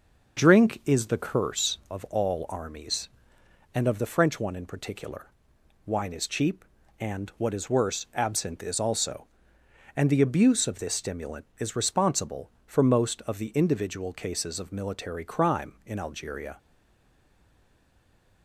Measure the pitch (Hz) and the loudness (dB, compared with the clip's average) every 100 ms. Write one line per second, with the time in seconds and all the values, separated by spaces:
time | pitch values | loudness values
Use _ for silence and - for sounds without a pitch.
0 | _ _ _ - 147 196 226 - - 135 | _ _ _ 4 8 10 8 2 2 2
1 | 110 113 - 127 87 - - - - 98 | 2 -4 0 0 0 -2 -4 -6 -10 -14
2 | - 107 98 87 80 87 80 76 73 - | -4 0 0 -2 -6 -8 -10 -12 -8 -8
3 | - _ _ _ _ _ _ 123 123 110 | -8 _ _ _ _ _ _ 0 0 0
4 | 117 - 165 - 104 90 87 95 - 101 | -2 2 2 2 -6 -6 -10 -10 -10 -10
5 | 73 71 - _ _ _ _ _ - 107 | -10 -12 -16 _ _ _ _ _ -4 -2
6 | 98 82 - - 147 190 _ _ _ _ | -2 -6 -8 0 0 -2 _ _ _ _
7 | 110 98 101 _ 113 101 92 127 101 - | -6 -4 -8 _ -2 -2 0 2 2 -2
8 | - - 113 107 92 82 - - 110 113 | -6 -2 -2 -2 -6 -8 -6 -2 0 0
9 | - - - _ _ _ _ _ - - | -4 -6 -16 _ _ _ _ _ -10 0
10 | 143 139 135 147 247 226 - 92 87 - | 2 4 4 6 6 6 -2 -4 -6 -6
11 | - 87 73 73 - - 110 - - - | -6 -8 -8 -10 -14 -8 -6 -2 0 2
12 | 190 143 71 67 - _ _ - 131 123 | 2 0 -6 -10 -14 _ _ 4 6 6
13 | 117 - - 104 110 143 170 127 101 98 | 2 -4 -8 -6 -2 0 2 2 -2 -4
14 | 92 - 101 85 85 80 85 98 101 95 | -8 -6 -6 -4 -6 -8 -8 -6 -6 -6
15 | 92 85 82 - 170 104 71 - - 104 | -8 -8 -6 0 2 0 -4 -16 -10 -8
16 | 80 76 76 71 71 69 _ _ _ _ | -8 -10 -10 -8 -10 -14 _ _ _ _
17 | _ _ _ _ _ _ _ _ _ _ | _ _ _ _ _ _ _ _ _ _
18 | _ _ _ _ | _ _ _ _